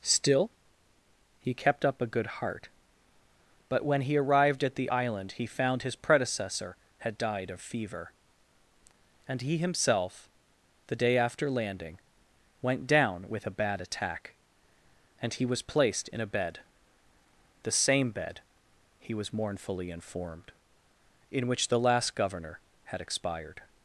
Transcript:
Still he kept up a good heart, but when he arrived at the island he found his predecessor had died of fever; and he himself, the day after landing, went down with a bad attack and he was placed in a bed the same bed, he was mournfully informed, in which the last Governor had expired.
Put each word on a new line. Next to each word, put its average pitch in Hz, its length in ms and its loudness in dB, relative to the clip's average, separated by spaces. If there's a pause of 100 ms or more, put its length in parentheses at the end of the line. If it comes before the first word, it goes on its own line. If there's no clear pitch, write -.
Still 147 500 4 (880)
he 127 140 -2
kept - 320 2
up 139 160 0
a 120 60 0
good 110 200 -2
heart, - 420 -6 (1000)
but - 160 0
when 139 160 2
he 143 160 0
arrived 139 460 6
at 131 120 0
the 131 140 -2
island 113 500 -2
he 120 80 -2
found 127 360 0
his 127 140 -4
predecessor 101 840 0 (220)
had 110 180 -4
died 104 320 -2
of 90 100 -10
fever; 98 540 -8 (1120)
and 131 140 -4
he 151 160 0
himself, 127 680 0 (640)
the - 80 -2
day 120 240 4
after 120 320 0
landing, 95 480 -4 (640)
went 127 240 0
down 110 420 4
with 107 180 -4
a 95 120 -6
bad 101 220 0
attack 90 540 -6 (880)
and 117 140 -2
he 131 100 0
was 123 160 0
placed - 480 2
in 110 100 -8
a 113 60 -2
bed 95 340 -4 (1040)
the 113 80 -2
same 135 400 4
bed, 85 300 -8 (580)
he - 140 -8
was 107 200 -4
mournfully 101 560 -4
informed, 85 640 -10 (800)
in 123 160 -2
which 123 200 0
the 120 120 4
last 120 340 4
Governor 90 460 -4 (240)
had 90 180 -8
expired. 82 600 -6 (240)